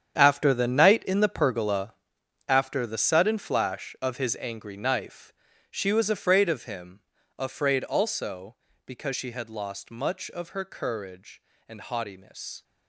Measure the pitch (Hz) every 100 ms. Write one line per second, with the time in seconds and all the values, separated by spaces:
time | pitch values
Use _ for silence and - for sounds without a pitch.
0 | _ - 143 - 147 123 120 131 175 220
1 | - 196 208 - 143 117 107 98 104 _
2 | _ _ _ _ - 135 - 135 117 107
3 | - 160 185 220 - 123 101 95 - -
4 | 131 123 127 - 120 113 107 98 123 123
5 | 95 - - _ _ _ _ - 196 214
6 | 202 208 - 190 190 135 - 95 90 95
7 | _ _ _ - 135 - 143 135 123 143
8 | 220 - 110 92 98 _ _ _ - 127
9 | 147 131 127 117 110 110 101 98 - 117
10 | 143 185 - 170 175 196 185 - 131 113
11 | 95 92 - - _ _ - 110 - 120
12 | 107 95 95 - - - _ _